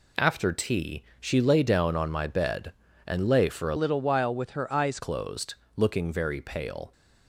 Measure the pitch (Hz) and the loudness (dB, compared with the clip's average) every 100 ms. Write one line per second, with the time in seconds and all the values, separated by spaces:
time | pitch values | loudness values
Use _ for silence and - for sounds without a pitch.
0 | _ - 139 - 98 85 - 113 78 76 | _ 0 0 2 -2 -2 -2 -2 -2 -10
1 | - - - 131 123 156 123 95 85 82 | -14 -14 0 2 6 4 6 4 4 0
2 | 80 78 76 90 73 - - _ _ _ | -2 -2 -2 0 0 -2 -10 _ _ _
3 | - 90 101 131 85 - 82 76 156 143 | -6 -2 4 4 4 0 -2 0 0 0
4 | 135 135 123 123 127 147 135 147 143 135 | 2 2 0 -2 -6 -6 -4 0 -2 -4
5 | - 67 50 - - - _ - 107 98 | -6 -6 -6 -8 -10 -12 _ 0 2 2
6 | 85 85 80 71 - 82 64 50 50 _ | -2 -2 -2 -4 -8 -8 -6 -8 -12 _
7 | _ _ | _ _